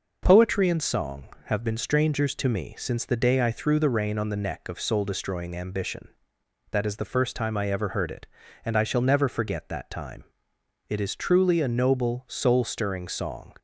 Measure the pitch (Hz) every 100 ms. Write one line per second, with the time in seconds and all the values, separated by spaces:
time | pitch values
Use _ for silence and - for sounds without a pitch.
0 | _ _ - 202 226 - 185 165 - 104
1 | 71 69 67 - - 107 117 110 - 151
2 | 156 143 143 - 131 107 69 - - 120
3 | - 117 123 131 120 - 151 151 151 113
4 | 107 107 107 101 101 76 - 87 - 107
5 | 101 95 - 90 87 87 90 98 90 -
6 | - _ _ _ _ _ _ 104 104 101
7 | 104 127 127 - 113 107 101 98 104 104
8 | 85 - - - - - - 110 110 123
9 | 127 139 139 - 104 82 _ 80 - -
10 | 67 55 - _ _ _ _ _ _ 104
11 | 98 - - 180 185 170 131 120 127 131
12 | 120 123 - - 127 123 117 - 104 92
13 | 90 - 80 60 50 -